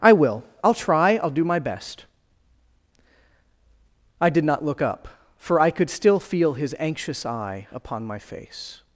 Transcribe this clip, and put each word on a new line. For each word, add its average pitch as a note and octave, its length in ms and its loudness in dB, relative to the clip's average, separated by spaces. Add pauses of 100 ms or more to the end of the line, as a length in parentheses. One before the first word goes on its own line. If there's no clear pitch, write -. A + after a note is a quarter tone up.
"I A3+ 120 10
will. B2 300 4 (200)
I'll A3+ 100 4
try. F#3 440 2
I'll E3 120 -2
do D3 140 -2
my F3 160 0
best." A2+ 460 -10 (2250)
I F3 100 2
did D#3+ 140 2
not D3+ 200 0
look D3+ 180 -4
up, A2+ 260 -4 (300)
for E3+ 220 0
I D#3+ 120 4
could E3 180 -2
still G3+ 300 2
feel E3 340 0
his C3 260 -6
anxious D#3 460 -8
eye G#2 460 -8
upon A2+ 340 -10
my G#2 140 -10
face. - 640 -18 (140)